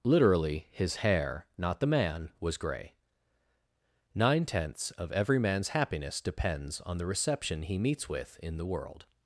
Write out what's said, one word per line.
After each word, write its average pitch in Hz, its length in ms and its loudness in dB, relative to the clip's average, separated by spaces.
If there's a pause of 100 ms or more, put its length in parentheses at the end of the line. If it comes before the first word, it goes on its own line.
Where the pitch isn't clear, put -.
literally, 92 680 4
his - 260 -2
hair, 80 500 0 (100)
not 87 220 -2
the 139 80 2
man, 82 520 0
was 82 180 -2
gray. 67 380 -6 (1200)
"Nine 139 300 4
tenths - 460 -4
of 85 200 -8
every 117 280 4
man's 98 300 2
happiness 76 520 -2
depends 78 600 -4
on 87 160 -6
the 85 80 -4
reception 92 580 -2
he 98 140 -4
meets 123 320 -2
with 69 340 -8
in 82 140 -6
the 82 80 -6
world." 87 400 -6 (200)